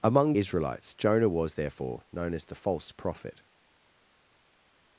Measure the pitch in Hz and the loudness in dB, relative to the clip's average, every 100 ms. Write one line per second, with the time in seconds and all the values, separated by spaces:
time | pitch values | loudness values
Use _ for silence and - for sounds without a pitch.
0 | 110 135 151 139 95 90 71 57 - - | 6 6 4 2 0 -2 -2 -6 -12 -2
1 | 107 110 110 82 80 - 73 - 64 60 | 2 4 4 2 -2 -2 -6 -4 -8 -8
2 | _ 85 87 82 - - 101 82 - - | _ -6 -6 -6 -10 -8 -4 -4 -8 -8
3 | 92 82 - - _ _ _ _ _ _ | -8 -8 -14 -16 _ _ _ _ _ _
4 | _ _ _ _ _ _ _ _ _ | _ _ _ _ _ _ _ _ _